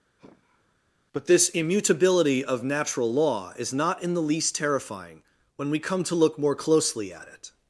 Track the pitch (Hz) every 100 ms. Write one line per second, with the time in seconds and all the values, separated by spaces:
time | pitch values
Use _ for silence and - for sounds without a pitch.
0 | _ _ - _ _ _ _ _ _ _
1 | _ 143 - 175 - 180 160 202 208 160
2 | 185 180 151 131 135 127 127 143 147 -
3 | 117 127 156 110 90 104 117 135 165 185
4 | 175 175 151 160 - - 147 135 - 101
5 | 87 80 _ _ _ - 143 151 - 190
6 | 165 170 160 156 147 135 - 156 - 117
7 | 98 80 - - - _